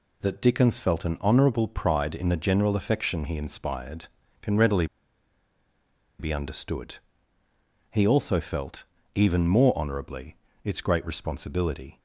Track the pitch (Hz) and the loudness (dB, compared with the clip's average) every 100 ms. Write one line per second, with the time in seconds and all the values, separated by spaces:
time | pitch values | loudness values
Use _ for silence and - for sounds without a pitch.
0 | _ _ 98 90 123 123 123 - - 82 | _ _ -4 2 2 4 2 2 0 0
1 | 85 82 101 123 139 117 110 - - 76 | -2 -2 2 4 4 2 -4 -2 0 0
2 | 76 - 90 85 95 95 104 98 - 110 | -2 -2 -2 0 2 2 2 -2 -2 -4
3 | - 87 76 78 73 - 71 65 65 80 | -2 -4 -4 -4 -6 -6 -6 -8 -8 -14
4 | - _ _ _ - 104 113 98 82 _ | -16 _ _ _ -2 2 4 4 0 _
5 | _ _ _ _ _ _ _ _ _ _ | _ _ _ _ _ _ _ _ _ _
6 | _ - 76 73 71 - - 76 60 - | _ -10 -4 -4 -4 -8 -6 -6 -6 -18
7 | _ _ _ _ _ _ _ _ _ 110 | _ _ _ _ _ _ _ _ _ 2
8 | 101 139 - 87 - 76 69 - - _ | 4 4 2 -2 -2 -6 -6 -14 -20 _
9 | _ - 101 87 85 101 131 - 73 69 | _ 2 4 4 4 4 4 2 -4 -6
10 | 69 65 71 - _ _ 104 92 - 85 | -8 -12 -14 -20 _ _ -6 -4 0 0
11 | 82 - 82 73 - 87 85 69 69 _ | 0 -6 -6 -6 -6 -2 -2 -4 -12 _